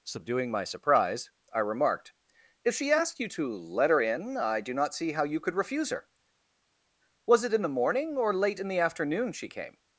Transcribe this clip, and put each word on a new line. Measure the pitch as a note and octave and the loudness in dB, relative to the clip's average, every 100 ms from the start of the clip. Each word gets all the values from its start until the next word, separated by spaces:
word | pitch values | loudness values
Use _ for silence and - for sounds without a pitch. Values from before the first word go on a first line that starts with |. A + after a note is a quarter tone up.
Subduing | - G#2+ E2+ B2 B2 | -12 -12 -2 -2 0
my | G#2+ | -4
surprise, | F2+ - - C3+ F#2 A2+ - _ _ | -4 -4 4 6 4 -2 -8 _ _
I | A2+ | -2
remarked: | G#2 A2+ C#3+ - - _ _ _ _ _ | -2 2 0 0 -8 _ _ _ _ _
"If | A#3+ | -4
she | G#3+ C#4 | -2 2
asked | D4+ E4 - | 2 2 -4
you | A3+ | -6
to | - C#3 | -2 -4
let | G2+ E2 F#2 D3 | -4 -4 2 4
her | D3+ | 6
in, | A2 B2 A3 C4+ | 4 0 -4 -2
I | A2 A2 | 0 0
do | G#2+ | -2
not | B2+ D3 | -2 -2
see | - E3 | -2 -4
how | D3+ | -2
you | D3 D#3 | -2 -2
could | E3+ | -2
refuse | F3 F#3+ C#4+ D4+ | -4 -4 -4 -4
her. | - _ _ _ _ _ _ _ _ _ _ _ _ - | -6 _ _ _ _ _ _ _ _ _ _ _ _ 4
Was | A#3 | 4
it | A#3 | 6
in | G#3+ | 0
the | E3+ | 0
morning | C3+ B2 A3+ D#4+ C#4 | 2 2 0 -2 -2
or | A3 | 0
late | F#3 G3+ G3 | 2 0 -2
in | G3 | -2
the | F#3 | 0
afternoon | E3 - D3 E3+ B3 | 0 0 -2 -2 -4
she | - - | -6 -10
came?" | - - _ _ | -10 -12 _ _